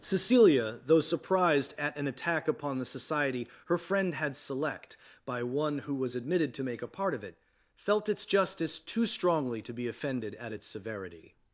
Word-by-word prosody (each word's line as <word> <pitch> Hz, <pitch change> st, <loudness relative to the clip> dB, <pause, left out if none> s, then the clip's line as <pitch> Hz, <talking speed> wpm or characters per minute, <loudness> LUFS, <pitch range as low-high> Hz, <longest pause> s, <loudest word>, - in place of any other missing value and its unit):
Cecilia, 175 Hz, -, +6 dB
though 160 Hz, +5 st, +6 dB
surprised 160 Hz, -2 st, +2 dB
at 145 Hz, 0 st, -3 dB
an 145 Hz, -1 st, -4 dB
attack 160 Hz, +4 st, -2 dB
upon 145 Hz, -3 st, -3 dB
the 130 Hz, -, -4 dB
society 130 Hz, -1 st, 0 dB, 0.2 s
her 175 Hz, -, +1 dB
friend 185 Hz, +1 st, -1 dB
had 145 Hz, -1 st, -3 dB
select, 145 Hz, +2 st, -3 dB, 0.3 s
by 125 Hz, -1 st, -5 dB
one 145 Hz, +4 st, -2 dB
who 140 Hz, 0 st, -6 dB
was 130 Hz, -2 st, -3 dB
admitted 150 Hz, +1 st, -1 dB
to 135 Hz, -, -4 dB
make 120 Hz, -3 st, -6 dB
a 120 Hz, -, -7 dB
part 195 Hz, 0 st, -3 dB
of -, -, -7 dB
it, -, -, -13 dB, 0.4 s
felt 210 Hz, +1 st, -1 dB
its 205 Hz, -1 st, 0 dB
justice 190 Hz, -6 st, +1 dB
too 225 Hz, +8 st, 0 dB
strongly 155 Hz, -, +3 dB
to 120 Hz, +2 st, -8 dB
be 120 Hz, 0 st, -5 dB
offended 120 Hz, -4 st, -5 dB
at 115 Hz, -2 st, -10 dB
its 105 Hz, -, -5 dB
severity. 95 Hz, -6 st, -7 dB
145 Hz, 180 wpm, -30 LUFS, 125-170 Hz, 0.4 s, Cecilia